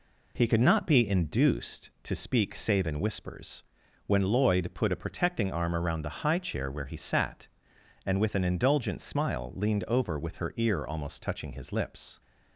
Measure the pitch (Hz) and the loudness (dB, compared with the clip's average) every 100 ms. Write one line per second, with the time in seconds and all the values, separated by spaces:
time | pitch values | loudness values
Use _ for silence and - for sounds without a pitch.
0 | _ _ _ - 120 110 139 214 - 139 | _ _ _ 0 2 6 6 4 4 4
1 | 117 95 80 110 143 64 - - - _ | 4 2 2 4 4 2 -4 -10 -14 _
2 | - - - 123 101 - - 101 80 73 | -4 -2 2 2 2 0 2 2 2 0
3 | 104 - - - - - _ _ _ _ | 0 -2 -6 -10 -8 -8 _ _ _ _
4 | - 98 98 120 127 92 87 - 107 92 | 0 2 4 4 4 4 0 0 0 0
5 | - - 175 - 98 80 85 85 85 80 | -4 -2 -2 0 -2 0 0 0 0 -2
6 | 76 - 147 175 - 69 67 71 69 80 | -4 -4 -2 -2 -4 -6 -4 -4 -6 -2
7 | - 151 67 - - _ _ _ _ _ | 0 0 -2 -8 -20 _ _ _ _ _
8 | - 95 104 98 90 87 127 147 113 76 | -2 0 2 2 0 2 2 2 -2 -4
9 | - 143 151 67 62 - 107 104 - 123 | -4 -2 -2 -4 -6 -2 0 0 0 0
10 | - 76 80 - 85 - 113 85 62 78 | 0 -2 -4 -4 -6 0 0 0 -2 -4
11 | 73 - - 87 73 65 69 107 82 - | -6 -6 -6 -6 -8 -8 -4 -4 -4 -6
12 | - - _ _ _ | -10 -12 _ _ _